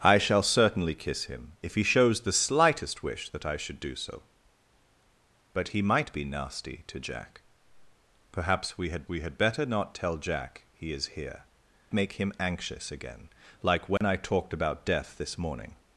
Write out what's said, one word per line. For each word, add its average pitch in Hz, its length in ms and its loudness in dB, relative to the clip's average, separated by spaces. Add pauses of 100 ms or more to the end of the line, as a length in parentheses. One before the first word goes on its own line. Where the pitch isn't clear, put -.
I 101 140 10
shall 104 240 6
certainly 92 540 4
kiss - 300 -6
him, 60 360 -12
if - 140 -8
he 107 80 4
shows 120 380 6
the 95 120 -2
slightest 147 680 2
wish - 260 -6
that - 160 -10
I 76 100 -2
should 76 240 -8
do 67 160 -6
so. - 280 -10 (1300)
But 90 160 -2
he 104 140 0
might 117 280 2
be 71 120 -6
nasty 69 640 -8
to - 120 -10
Jack. - 440 -10 (880)
Perhaps 92 480 -2
we 87 100 -4
had 78 200 -6
we 85 100 -2
had 78 160 -8
better 110 300 2
not 107 280 -2
tell 85 220 -2
Jack 76 560 -6
he 80 200 -8
is 71 260 -6
here. 67 260 -10 (480)
Make 98 200 2
him 98 260 -2
anxious - 520 -4
again, 65 380 -12 (340)
like 90 260 2
when 98 160 4
I 95 120 4
talked - 360 0
about 78 320 -2
death 78 320 0
this - 220 -6
morning. 67 360 -6 (220)